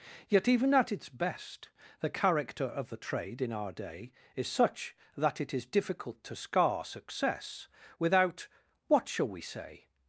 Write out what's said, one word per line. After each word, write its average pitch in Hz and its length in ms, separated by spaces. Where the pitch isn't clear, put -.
Yet 196 180
even 254 260
at 262 180
its 185 180
best - 600
the 151 100
character 151 560
of 131 240
the 113 80
trade 110 440
in 117 120
our 104 180
day 92 400
is 127 120
such - 480
that 147 240
it - 140
is 127 120
difficult - 580
to - 120
scar 117 480
success - 840
without 180 500
what 285 200
shall 143 200
we 92 140
say? 78 440